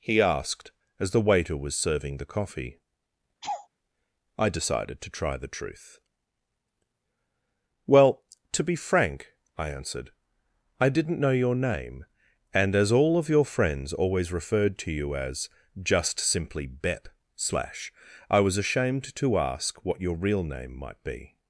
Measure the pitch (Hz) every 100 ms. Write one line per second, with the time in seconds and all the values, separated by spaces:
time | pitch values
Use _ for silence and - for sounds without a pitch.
0 | - 107 98 73 - - - _ _ _
1 | 92 117 104 95 82 76 71 - 82 73
2 | 71 69 71 104 101 - 64 - _ _
3 | _ _ _ _ - 807 - _ _ _
4 | _ _ _ - 107 82 - 58 52 64
5 | - - 78 65 - - - - - -
6 | _ _ _ _ _ _ _ _ _ _
7 | _ _ _ _ _ _ _ _ - 139
8 | 135 - _ - _ - 160 170 - 185
9 | 95 69 - _ _ - 78 69 - 62
10 | 62 _ _ _ _ _ _ _ 131 139
11 | 160 175 139 131 123 123 131 82 60 65
12 | - _ _ _ _ 95 98 101 104 120
13 | 156 170 156 151 139 - 92 69 69 -
14 | 95 92 87 90 - 107 104 95 - 76
15 | 71 69 65 65 - _ _ - 92 95
16 | - - - 87 78 80 69 65 87 -
17 | - _ _ - - 73 - - - _
18 | - - _ 104 98 95 98 131 127 135
19 | - - 139 95 67 65 - - 90 87
20 | 90 82 98 101 82 65 64 64 65 -
21 | 71 60 - _